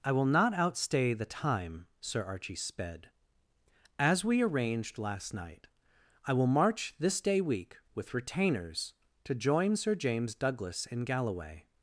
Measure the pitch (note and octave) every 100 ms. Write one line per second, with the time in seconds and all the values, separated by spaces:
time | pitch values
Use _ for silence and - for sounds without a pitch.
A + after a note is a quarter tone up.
0 | C#3 C3 C3+ D3+ A#3 F#3+ F3 - - C#3+
1 | B2 A2+ G#2+ - D3+ A2 F2 D#2+ F2 _
2 | - A#2 F#2+ F#2+ - F#2 - - E2+ D#2+
3 | - _ _ _ _ _ _ _ _ -
4 | C#3+ F3+ G#3 A#3+ A#3 C#3+ A#2 A2+ A2 -
5 | G#2 G2 - G#2 E2+ D#2 - _ _ _
6 | _ _ - B2+ B2+ C#3 G3 A3+ - -
7 | E3+ - G3+ G3 F3 G#2 E2+ - _ -
8 | - B2 B2 F3+ F#3+ A#2 E2+ D#2+ - _
9 | _ _ - B2+ B2+ D3+ F#3+ G#3+ A3 G3
10 | C3+ A#2 A#2 - C3+ B2 F#2 - - A#2+
11 | B2 C3 A#2 F2+ D#2 D#2 _ _